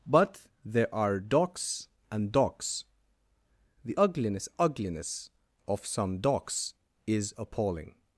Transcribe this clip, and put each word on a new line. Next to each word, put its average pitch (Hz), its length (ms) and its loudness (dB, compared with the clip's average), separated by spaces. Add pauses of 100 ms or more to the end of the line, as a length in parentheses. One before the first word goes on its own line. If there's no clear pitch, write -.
But 151 420 2 (180)
there 113 280 2
are 101 260 2
docks 139 680 0 (240)
and 104 200 -2
docks. - 540 0 (1000)
The 117 120 -4
ugliness 135 500 2 (100)
ugliness 104 760 -2 (360)
of 101 180 -2
some 95 340 -2
docks - 540 -2 (320)
is 107 320 0
appalling. 98 640 -4 (180)